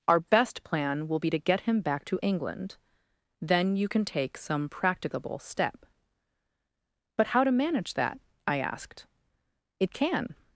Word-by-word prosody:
Our 170 - +8
best 220 +8 +3
plan 150 -2 -2
will 160 0 0
be 165 - 0
to 160 -1 0
get 185 +5 +2
him 225 -2 +2
back 145 -5 -2
to 185 - -2
England; 190 +1 -3 0.6
then 180 +2 +3
you 200 +1 +1
can 215 +1 +1
take 140 -9 -3
some 145 -1 -3
practicable 185 +5 -2
step." - - -3 1.3
"But 220 0 +4
how 250 +3 +5
to 265 - +3
manage 285 +6 +1
that?" - - -1 0.3
I - - +2
asked. - - -6 0.7
"It 190 -1 +1
can 295 +5 -1
185 Hz, 155 wpm, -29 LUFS, 160-215 Hz, 1.3 s, Our